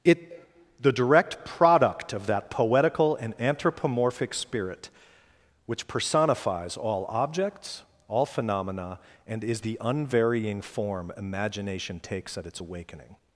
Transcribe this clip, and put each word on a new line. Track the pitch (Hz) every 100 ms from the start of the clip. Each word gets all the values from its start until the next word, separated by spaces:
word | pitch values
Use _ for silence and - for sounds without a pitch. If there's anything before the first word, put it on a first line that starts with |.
It | 175 170 - - - _ _ _
the | 139
direct | 123 123 156 - -
product | - - 170 170 120 90 -
of | 107 101
that | 101 -
poetical | - 113 127 160 - 156 151
and | 117 104
anthropomorphic | 120 143 - - 147 120 123 - 127
spirit | - - 120 92 - - _ _ _ _ _ _ _ -
which | 117 -
personifies | 123 - 156 156 127 - 90 87 -
all | 110 98 -
objects, | 113 143 160 196 - - - _ _ _
all | 110
phenomena, | 143 - 113 98 95 95 90 92 - - -
and | 110
is | 107 110
the | 110 113
unvarying | 113 143 143 123 117 117 107 101
form | - - 104 95 87 -
imagination | 98 95 104 101 101 95 - 90
takes | - 98 - -
at | 85
its | -
awakening. | 85 87 87 76 60 98 _